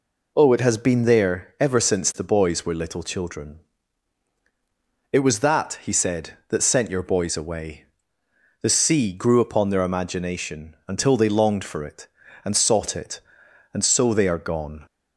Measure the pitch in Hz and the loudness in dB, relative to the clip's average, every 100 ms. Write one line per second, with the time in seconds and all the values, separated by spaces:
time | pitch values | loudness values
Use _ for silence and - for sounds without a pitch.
0 | _ _ _ - 147 120 123 110 135 123 | _ _ _ 4 4 6 2 2 2 2
1 | 117 117 95 90 - _ 143 123 - 98 | 4 4 4 -2 -8 _ 0 2 2 0
2 | 80 - 92 104 90 82 87 82 82 87 | -2 -6 0 2 2 0 -4 -6 -6 -8
3 | 82 98 87 76 73 80 _ _ _ _ | -8 -8 -8 -10 -14 -18 _ _ _ _
4 | _ _ _ _ _ _ _ _ _ _ | _ _ _ _ _ _ _ _ _ _
5 | _ 135 135 110 143 156 - - - 98 | _ 2 2 2 0 0 -2 -10 -4 -2
6 | 98 85 78 - _ 110 - 139 104 92 | -2 -4 -10 -20 _ -2 0 0 0 -4
7 | 90 92 87 - 78 82 80 76 _ _ | -2 -2 0 -6 -8 -8 -10 -14 _ _
8 | _ _ _ _ _ _ 113 - - 165 | _ _ _ _ _ _ -2 0 2 0
9 | 107 90 120 120 113 110 98 98 92 92 | 0 -2 2 4 4 0 0 0 0 -2
10 | 87 92 87 87 - 78 80 _ - 95 | -4 -6 -6 -6 -8 -12 -16 _ -10 -2
11 | 139 127 110 104 107 101 - - 73 - | 2 4 4 4 2 0 -6 -10 -10 -14
12 | - _ - - - 104 - 107 - 87 | -20 _ -20 -12 -4 -2 2 2 0 -10
13 | - - _ _ _ _ _ 101 - - | -10 -16 _ _ _ _ _ -4 0 2
14 | 123 107 95 85 80 80 73 76 76 _ | 2 4 2 0 -4 -6 -6 -12 -18 _
15 | _ | _